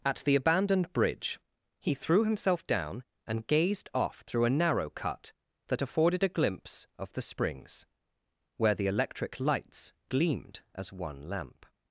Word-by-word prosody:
At 135 -1 0
the 140 -1 +6
abandoned 180 +6 +3
bridge - - +1 0.4
he - - +1
threw 165 +9 +4
himself 200 -5 +2
down 95 +6 -1 0.2
and 110 0 -3
gazed 175 +6 +3
off 130 - -1
through 120 0 +2
a 125 +4 +3
narrow 165 - +2
cut 75 - -6 0.4
that - - 0
afforded 170 +4 +3
a 195 - +5
glimpse 155 - -2
of - - -9
the - - -3
Springs, 65 - -3 0.7
where 105 -1 +4
the 100 -1 -1
electric 100 +2 -1
lights - - 0 0.2
gleamed 150 +3 0
as 95 0 -6
one 80 -5 -8
lamp. 90 -10 -7
135 Hz, 150 wpm, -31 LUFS, -, 0.7 s, the